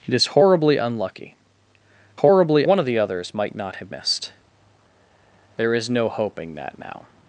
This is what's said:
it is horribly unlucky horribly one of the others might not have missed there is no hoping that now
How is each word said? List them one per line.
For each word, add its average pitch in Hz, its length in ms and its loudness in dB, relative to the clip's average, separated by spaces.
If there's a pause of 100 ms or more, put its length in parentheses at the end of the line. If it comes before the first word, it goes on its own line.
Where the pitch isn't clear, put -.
it 123 60 -2
is 123 140 0
horribly 180 500 4
unlucky 113 580 -6 (800)
horribly 151 500 4
one 190 160 4
of 156 60 -2
the 120 140 0
others 95 340 -4
might 104 220 -4
not 98 200 -8
have - 160 -16
missed - 420 -6 (1200)
there 117 180 0
is 113 140 -4
no 120 200 0
hoping 82 460 -6
that 73 240 -14
now - 280 -18 (220)